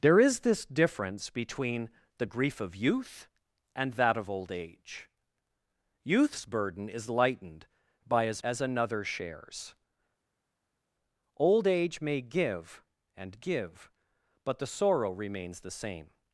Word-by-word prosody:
There 160 +7 +9
is 255 0 +7
this 225 -5 +2
difference 105 - +1
between 120 -1 -4 0.3
the 120 - -1
grief 125 +3 -1
of 95 -4 -6
youth 225 - -1 0.5
and 130 -1 -1
that 120 -2 +5
of 105 -3 -6
old 95 -2 -6
age: 85 -1 -10 0.9
youth's 270 - +3
burden 100 -2 -3
is 115 +1 -8
lightened 115 -10 +1 0.4
by 115 -1 +3
as 110 -2 -3
as 120 0 -2
another 120 -5 0
shares; - - -7 1.6
old 195 +7 +6
age 175 -3 +2
may 145 -3 -1
give 115 - -2 0.3
and 95 +2 -14
give, 180 +9 -5 0.5
but - - -3
the - - -4
sorrow 200 - +2
remains 95 -3 -8
the 95 - -13
same. 95 -5 -9
120 Hz, 130 wpm, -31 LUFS, 100-150 Hz, 1.6 s, There